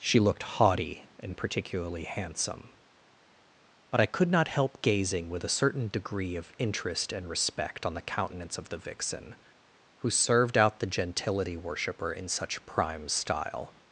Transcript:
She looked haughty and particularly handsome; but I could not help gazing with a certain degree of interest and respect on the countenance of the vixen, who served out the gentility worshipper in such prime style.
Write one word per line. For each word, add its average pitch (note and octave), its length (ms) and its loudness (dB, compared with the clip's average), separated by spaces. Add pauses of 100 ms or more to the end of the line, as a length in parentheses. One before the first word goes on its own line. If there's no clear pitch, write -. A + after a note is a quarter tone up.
She - 160 6
looked G#2 220 4
haughty F2+ 680 2 (120)
and F#2 180 -10
particularly F2 680 -4
handsome; - 640 -6 (1200)
but A#2+ 100 4
I G#2+ 60 8
could F3 240 2
not E3 180 4
help - 320 0
gazing F#2+ 480 2
with F2 160 -4
a F2 60 -4
certain C3+ 400 0
degree F#2+ 460 -4
of E2 220 -8
interest G2+ 540 -2
and F2+ 160 -6
respect - 580 -4
on E2 100 -2
the E2 60 -6
countenance F2+ 560 -4
of E2+ 120 -12
the E2+ 80 -6
vixen, - 580 -8 (640)
who A#2+ 120 0
served A#2+ 460 4
out G#2+ 240 6
the G2 60 0
gentility F#2 720 -2
worshipper E2+ 560 -4
in F2+ 160 -8
such - 360 -4
prime D#2+ 440 -2
style. - 640 -4 (180)